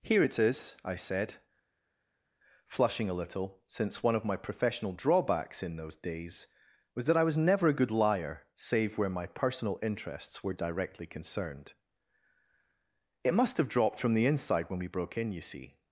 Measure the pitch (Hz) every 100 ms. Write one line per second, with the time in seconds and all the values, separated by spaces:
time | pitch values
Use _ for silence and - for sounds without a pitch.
0 | - 202 127 - 110 127 - - - 90
1 | - 95 110 - _ _ _ _ _ _
2 | _ _ _ _ _ _ _ - 117 -
3 | 104 90 85 95 95 - _ - 104 -
4 | 120 113 104 95 - - 123 - 104 87
5 | 139 180 147 85 - - 90 82 80 -
6 | 90 82 85 - - _ _ _ _ -
7 | 123 165 165 156 160 190 170 139 120 110
8 | 107 98 76 78 _ - - 117 107 -
9 | 98 90 87 - 131 - 110 92 110 101
10 | - 71 - - 98 90 85 85 92 -
11 | 85 87 80 - 85 69 71 _ _ _
12 | _ _ _ _ _ _ _ _ _ _
13 | _ _ 131 190 240 - 135 127 110 -
14 | 120 110 123 147 - 87 85 90 90 92
15 | 85 - 113 90 - 71 64 _ _